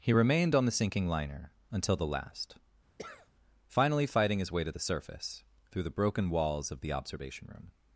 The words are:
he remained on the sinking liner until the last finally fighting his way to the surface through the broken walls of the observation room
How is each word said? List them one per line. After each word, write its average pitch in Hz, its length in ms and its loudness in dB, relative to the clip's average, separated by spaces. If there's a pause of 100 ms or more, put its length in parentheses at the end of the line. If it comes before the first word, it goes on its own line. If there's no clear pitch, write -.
he 120 100 2
remained 139 440 6
on 135 80 6
the 123 80 4
sinking 95 380 0
liner 73 420 -4 (200)
until 95 260 0
the 78 100 0
last - 480 -6 (1120)
finally 143 400 2
fighting 104 320 2
his 87 140 -4
way 85 120 0
to 78 80 -2
the 80 60 -10
surface - 680 -6 (280)
through 92 120 -2
the 80 60 -2
broken 101 380 0
walls 78 440 0
of 69 100 -10
the 76 100 -4
observation 69 580 -8
room - 220 -18 (240)